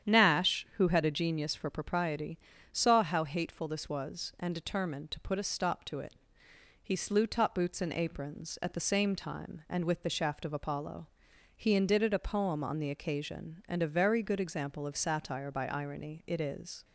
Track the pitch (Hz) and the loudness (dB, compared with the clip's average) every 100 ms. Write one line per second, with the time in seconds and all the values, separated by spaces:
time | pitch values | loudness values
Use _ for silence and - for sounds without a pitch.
0 | - 226 190 151 185 - - - 185 170 | 6 8 8 6 2 -2 -6 2 4 6
1 | 156 147 170 160 151 - 151 - - 175 | 4 2 0 0 -2 -4 -6 -6 -2 0
2 | 170 147 156 165 - - - - 240 233 | 0 -2 -6 -10 -16 -20 -10 2 6 6
3 | 151 165 151 165 165 - 156 156 - 143 | 6 2 0 -2 -4 -4 -4 -4 -4 -4
4 | 135 - - - 175 165 - 202 180 143 | -4 -6 -10 -6 -4 -4 -4 -2 -2 -4
5 | 151 - - 190 202 - 180 - - 139 | -8 -10 -4 -2 -2 -2 -2 -2 -6 -8
6 | - - _ _ - - - _ - 185 | -8 -14 _ _ -20 -20 -20 _ -4 -4
7 | - 202 220 - 220 - 175 - 180 - | 2 4 4 2 2 2 0 0 -2 0
8 | 165 - 143 - 165 - 175 - - 202 | -2 -2 -8 -8 -10 -6 -4 -4 0 2
9 | 202 196 - 151 156 165 - 180 170 170 | 2 0 -4 -8 -8 -12 -6 -2 0 0
10 | 170 - 156 143 151 147 - 143 156 - | -2 0 -2 -2 -6 -6 -4 -4 -4 -10
11 | 160 _ _ - - _ 220 196 190 208 | -14 _ _ -20 -20 _ 2 4 4 4
12 | 220 196 - 208 196 151 139 156 147 143 | 4 0 0 0 0 0 -2 -2 -2 -4
13 | - 147 151 156 160 165 - 175 160 156 | -2 -4 -4 -8 -10 -14 -6 -2 0 2
14 | 196 233 208 196 175 165 139 151 147 143 | 4 2 0 -2 -2 -4 -4 -4 -6 -2
15 | 170 156 - 135 139 135 127 143 143 143 | -2 -2 -2 -6 -4 -4 -4 -4 -6 -8
16 | 151 156 - 170 147 - 170 - - | -10 -12 -6 -2 -2 -4 -10 -14 -14